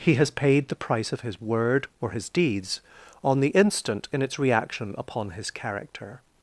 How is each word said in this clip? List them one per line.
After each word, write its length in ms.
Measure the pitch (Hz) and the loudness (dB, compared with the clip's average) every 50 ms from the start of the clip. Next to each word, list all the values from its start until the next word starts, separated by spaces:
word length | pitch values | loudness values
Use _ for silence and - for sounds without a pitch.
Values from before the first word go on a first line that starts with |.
He 140 | - 170 151 | 4 4 6
has 160 | 120 151 - | 6 4 2
paid 360 | - - 143 139 139 147 143 | 2 0 2 4 4 4 2
the 80 | - - | -2 -8
price 380 | _ - - 127 113 110 - - | _ -2 -2 0 -2 0 -4 -6
of 80 | - | -6
his 180 | - 123 92 - | -6 -10 -8 -8
word 460 | 117 107 113 113 117 120 127 139 - - _ _ | -4 -2 0 2 2 2 2 0 -2 -4 _ _
or 80 | - 107 | -8 -6
his 180 | - 120 - | -6 -6 -8
deeds 540 | - - 180 175 143 101 98 95 95 - - _ _ - - - - - - - | -2 0 0 2 2 0 -2 -4 -6 -8 -10 _ _ -20 -20 -20 -20 -20 -2 0
on 160 | 139 135 139 | 2 4 4
the 100 | 135 | 2
instant 600 | 147 - 185 208 208 - - - - 107 101 - - | 4 6 6 6 6 2 0 -2 -2 -4 -4 -4 -4
in 100 | - 139 | -2 -2
its 160 | 135 131 - - | -2 -2 -2 0
reaction 560 | 139 131 120 110 - - - - 117 101 98 | 2 4 4 2 2 -2 -8 -8 -8 -8 -8
upon 340 | - 123 - - 120 107 101 | -10 -10 -6 -6 -6 -6 -6
his 200 | 82 104 104 - | -8 -10 -10 -10
character. 720 | _ - - 117 101 101 - - - - 104 101 117 135 _ _ _ _ | _ -8 -8 -6 -6 -6 -8 -10 -14 -14 -14 -14 -16 -18 _ _ _ _